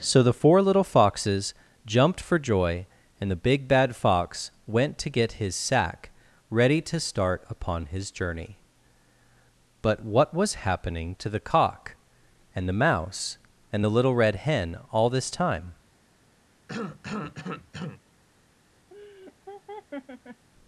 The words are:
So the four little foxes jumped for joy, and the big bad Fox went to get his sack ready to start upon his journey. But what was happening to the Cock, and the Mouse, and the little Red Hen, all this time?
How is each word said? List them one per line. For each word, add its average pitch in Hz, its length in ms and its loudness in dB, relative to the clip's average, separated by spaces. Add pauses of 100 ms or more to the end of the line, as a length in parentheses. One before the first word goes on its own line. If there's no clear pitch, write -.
So 131 200 6
the 120 100 6
four 175 300 6
little 196 200 4
foxes 101 680 2 (320)
jumped 127 340 2
for 175 200 0
joy, 92 460 0 (360)
and 101 80 -4
the 95 60 0
big 131 320 0
bad 131 280 4
Fox 90 540 0 (160)
went 120 320 0
to - 140 -8
get 117 220 0
his 98 220 -6
sack - 540 -2 (400)
ready 127 320 2
to 165 180 -6
start 92 520 -2
upon 85 340 -6
his 95 240 -8
journey. 85 480 -8 (1300)
But 107 200 0
what 113 300 2
was - 320 -4
happening 87 540 -4
to - 100 -8
the 104 100 -4
Cock, - 560 -2 (600)
and 92 120 -4
the 92 60 -2
Mouse, 101 640 -2 (340)
and 104 140 0
the 104 80 2
little 123 240 2
Red 110 200 4
Hen, 95 420 -4 (120)
all 113 200 2
this 127 200 -4
time? 90 440 -4 (4000)